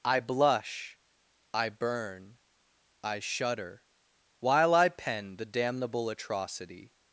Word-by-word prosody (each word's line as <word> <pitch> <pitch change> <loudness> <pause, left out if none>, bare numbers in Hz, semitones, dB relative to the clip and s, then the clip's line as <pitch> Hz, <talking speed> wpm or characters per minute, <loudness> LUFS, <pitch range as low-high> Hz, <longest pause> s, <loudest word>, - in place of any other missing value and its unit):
I 130 - +4
blush, 130 +4 +1 0.5
I 115 - +1
burn, 110 -2 -5 0.6
I 105 -1 -3
shudder, 120 +1 -3 0.6
while 155 +7 +5
I 175 +1 +9
pen 105 - -5
the 110 - -7
damnable 120 +1 -2
atrocity. 95 -3 -7
120 Hz, 100 wpm, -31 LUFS, 105-130 Hz, 0.6 s, I